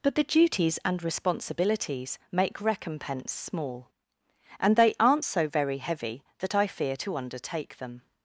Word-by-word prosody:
But 280 Hz, -, +2 dB
the 300 Hz, -, +3 dB
duties 290 Hz, -, +4 dB
and 180 Hz, -1 st, -1 dB
responsibilities 170 Hz, -4 st, -1 dB
make 185 Hz, +3 st, 0 dB
recompense 155 Hz, -11 st, -3 dB
small, 130 Hz, -7 st, -6 dB, 0.7 s
and 210 Hz, +2 st, +5 dB
they 230 Hz, -1 st, +7 dB
aren't 270 Hz, +7 st, +6 dB
so 165 Hz, -4 st, +1 dB
very 140 Hz, -2 st, 0 dB
heavy 135 Hz, -4 st, -5 dB, 0.2 s
that 190 Hz, +2 st, -4 dB
I 205 Hz, 0 st, +4 dB
fear 135 Hz, -7 st, -3 dB
to 195 Hz, +3 st, -4 dB
undertake 130 Hz, +4 st, -7 dB
them. 125 Hz, -1 st, -11 dB
170 Hz, 145 wpm, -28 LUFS, 135-205 Hz, 0.7 s, they